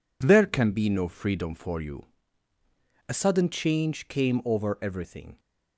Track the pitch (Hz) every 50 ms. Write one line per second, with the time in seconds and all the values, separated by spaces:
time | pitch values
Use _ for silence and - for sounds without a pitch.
0 | _ _ _ _ 135 135 196 214 202 - - 143 120 107 95 107 107 104 101 95
1 | 90 87 - - - 101 98 82 87 82 80 - - 92 85 82 78 73 69 67
2 | - _ _ _ _ _ _ _ _ _ _ _ _ _ _ _ _ _ _ _
3 | _ - - - - 196 185 190 180 170 - - - 160 156 156 160 156 151 -
4 | - _ - 139 135 127 123 123 - 120 113 104 107 104 101 - 107 101 90 92
5 | 85 - - 78 78 80 78 _ _ _ _ _ _ _ _